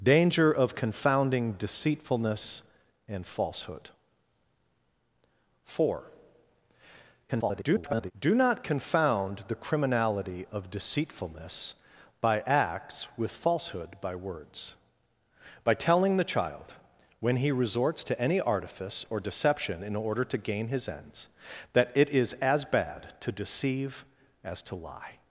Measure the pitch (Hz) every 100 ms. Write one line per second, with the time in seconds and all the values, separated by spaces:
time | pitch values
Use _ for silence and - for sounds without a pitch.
0 | 98 151 175 170 156 143 127 - 117 -
1 | 143 135 135 127 117 98 104 - 156 147
2 | - 123 110 107 - - - _ _ _
3 | - 98 - - 87 - - 82 - _
4 | _ _ _ _ _ _ _ _ _ _
5 | _ _ _ _ _ _ - - 151 80
6 | - - - _ _ _ _ _ - -
7 | - _ _ 117 110 98 - 202 - 113
8 | 95 101 147 233 254 233 - 143 - 165
9 | 151 107 98 101 - 110 - 156 139 120
10 | 113 101 95 90 - 104 92 98 - -
11 | - - 87 80 82 - - - _ -
12 | - _ 113 107 117 143 98 90 - -
13 | - - 110 - 170 170 - 92 82 92
14 | 92 90 95 82 69 - - - _ _
15 | _ _ _ _ - - - 113 - 175
16 | 190 190 180 - 82 73 - - _ _
17 | _ _ 113 127 139 127 117 120 135 165
18 | - 123 123 185 123 101 87 - 95 -
19 | - 110 98 - 147 147 - 85 101 104
20 | 110 107 127 117 104 104 113 131 - 76
21 | 76 - - _ - - - 123 123 139
22 | 147 143 117 - 131 147 139 117 82 -
23 | - - - 98 98 - 135 131 135 -
24 | - _ _ _ 90 90 - 92 78 92
25 | - - _